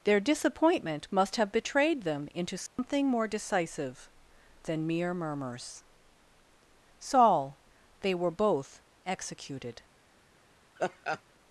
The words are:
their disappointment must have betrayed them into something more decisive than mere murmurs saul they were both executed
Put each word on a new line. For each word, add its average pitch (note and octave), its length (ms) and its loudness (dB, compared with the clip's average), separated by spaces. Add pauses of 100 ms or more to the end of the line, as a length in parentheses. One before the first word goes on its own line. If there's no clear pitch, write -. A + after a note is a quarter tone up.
their G#3 160 4
disappointment C#4+ 920 0
must G3 240 2
have G#3 160 0
betrayed C#4+ 520 0
them D3 300 -2
into F3 240 -6
something C#4 500 -2
more A#3 200 0
decisive E3 800 -4 (540)
than D#3+ 240 -4
mere E3+ 260 -2
murmurs C#3+ 720 -8 (1160)
saul F3+ 600 4 (420)
they F#3+ 140 0
were F3 160 0
both E3+ 500 0 (240)
executed C#3 760 -10 (1700)